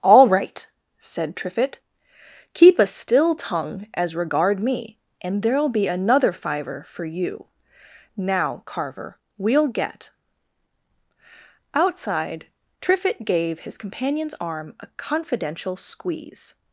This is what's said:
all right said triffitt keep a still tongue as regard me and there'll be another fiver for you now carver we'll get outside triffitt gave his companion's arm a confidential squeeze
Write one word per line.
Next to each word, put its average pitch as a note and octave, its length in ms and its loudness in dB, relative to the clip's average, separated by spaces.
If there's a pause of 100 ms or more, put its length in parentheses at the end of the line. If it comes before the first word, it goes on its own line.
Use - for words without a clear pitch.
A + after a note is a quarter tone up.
all A#3 240 10
right - 400 -2 (320)
said E3 360 -6
triffitt - 440 -6 (720)
keep F4 260 10
a G3 80 6
still D#4 480 4
tongue F#3 580 -6
as E3+ 220 -4
regard E3+ 440 0
me A3 380 -4 (240)
and F#3+ 220 -4
there'll C#4 260 0
be G#3 180 0
another G3 460 2
fiver D3 540 -8
for - 180 -10
you D#3+ 420 -6 (680)
now F#3 500 -2
carver - 540 -8 (180)
we'll B3+ 300 2
get - 440 -6 (1600)
outside E3+ 760 -2 (340)
triffitt F#4 440 -2
gave E3 360 -2
his - 160 -6
companion's C#4+ 640 -6
arm D#3+ 400 -8
a - 80 -16 (100)
confidential F#3 760 -6
squeeze - 800 -6 (180)